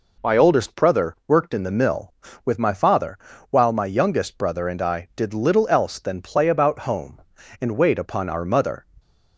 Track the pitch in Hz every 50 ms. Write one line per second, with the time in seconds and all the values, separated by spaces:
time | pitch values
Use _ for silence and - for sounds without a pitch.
0 | _ _ _ - - 117 110 113 139 175 160 127 - - _ - 156 170 156 110
1 | 87 82 - _ _ - 143 165 160 _ - 104 92 92 95 113 131 113 76 -
2 | - - _ _ - - - - _ 127 117 113 117 107 95 - - 180 202 -
3 | - - 92 _ - - - - - _ - 131 120 117 113 110 101 98 95 113
4 | 165 208 165 113 90 - _ _ 101 90 85 87 87 90 90 90 92 87 85 85
5 | 85 _ _ - 113 101 107 107 117 151 185 220 220 - 170 135 101 - - -
6 | _ 101 92 92 - - - 147 151 165 165 147 147 147 147 - - 135 110 90
7 | 71 67 69 - - _ _ _ - - - - 123 120 107 117 170 175 120 92
8 | 85 - - 104 95 87 82 82 87 90 113 139 - 82 60 - _ _ _ -
9 | _ _ _ _ _ _ _